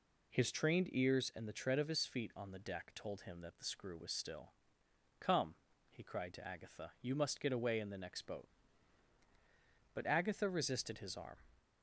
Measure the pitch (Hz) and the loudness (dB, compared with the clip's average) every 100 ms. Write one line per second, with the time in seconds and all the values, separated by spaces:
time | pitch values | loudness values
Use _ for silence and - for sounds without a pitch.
0 | _ _ _ - 123 - 156 170 185 131 | _ _ _ 2 2 4 4 4 4 4
1 | 131 131 123 - 110 - 131 135 151 160 | 4 4 2 -4 -6 -2 2 2 2 -2
2 | - 127 110 - 101 95 98 85 - - | -2 -2 -4 -6 -8 -6 -6 -6 -6 -8
3 | 107 101 - 87 85 - - - 98 82 | -6 -6 -8 -8 -10 -8 -8 -6 -8 -8
4 | - - - 76 67 _ _ _ _ _ | -6 -6 -4 -8 -10 _ _ _ _ _
5 | _ _ - 175 85 - _ _ _ - | _ _ 4 4 4 -4 _ _ _ -16
6 | - 107 90 92 92 90 95 - 80 - | -6 -4 -4 -6 -8 -8 -10 -10 -12 -6
7 | 123 143 143 - 143 127 120 113 101 98 | -2 2 2 2 2 2 4 2 0 -4
8 | 90 - - 80 - _ _ _ _ _ | -6 -8 -6 -6 -8 _ _ _ _ _
9 | _ _ _ _ _ _ _ _ _ - | _ _ _ _ _ _ _ _ _ -4
10 | - 151 185 196 202 180 139 127 - 104 | 2 2 2 0 2 2 2 0 -2 -6
11 | 98 - - - - _ _ _ | -6 -6 -8 -14 -20 _ _ _